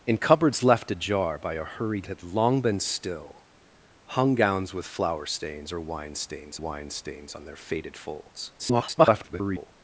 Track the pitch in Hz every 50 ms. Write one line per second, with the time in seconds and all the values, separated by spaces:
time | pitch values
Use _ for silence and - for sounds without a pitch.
0 | _ - 113 107 - - 160 151 160 151 117 - 127 123 120 113 - - 107 87
1 | 82 98 104 98 92 82 78 76 - 87 80 80 80 - - - 117 110 107 101
2 | 87 - 95 - - 87 90 110 110 120 131 135 120 117 101 95 - - - -
3 | - 95 87 76 76 - - - - _ _ _ _ _ _ - _ _ - -
4 | _ - - 127 131 135 131 117 110 101 95 95 95 90 95 90 85 - - -
5 | 95 85 82 76 73 - - - - 78 73 73 73 78 87 85 80 78 82 78
6 | 76 76 73 - - - 76 71 73 76 73 - 80 80 76 73 73 76 - -
7 | - 76 69 71 73 73 - 73 73 76 73 - - - 85 80 73 76 - -
8 | - - 76 76 - - _ - - - _ _ - - - 131 - - - -
9 | - - 107 - - - - 90 101 98 95 - - - _ _